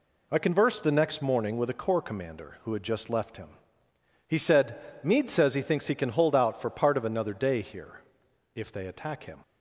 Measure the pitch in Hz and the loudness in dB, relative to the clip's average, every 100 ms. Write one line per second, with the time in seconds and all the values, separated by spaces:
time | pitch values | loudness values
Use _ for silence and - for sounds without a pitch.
0 | _ _ _ 127 - 170 233 - 156 147 | _ _ _ 0 2 4 2 2 2 2
1 | 156 - 135 127 104 117 120 - - 175 | 2 -2 0 0 0 -2 -4 -2 0 0
2 | - 104 85 80 76 - - 107 95 110 | -2 -8 -8 -12 -16 -12 -6 -6 -2 -4
3 | - 117 101 - 82 - _ _ _ _ | -2 -4 -4 -12 -18 -20 _ _ _ _
4 | _ _ _ 160 - 151 120 - - - | _ _ _ -2 6 6 6 -4 -16 -6
5 | 143 254 262 - 143 135 - 147 - 139 | 2 2 4 4 4 2 0 -2 -2 -2
6 | 127 113 165 139 120 - 117 - 147 135 | -2 2 4 4 2 0 -8 2 2 2
7 | 113 113 104 98 135 123 98 95 - - | -2 -2 -4 -2 0 0 -4 -14 -16 -20
8 | _ _ _ _ _ - 107 101 92 - | _ _ _ _ _ -12 -10 -8 -10 -10
9 | 156 147 - 76 _ _ | -10 -10 -12 -18 _ _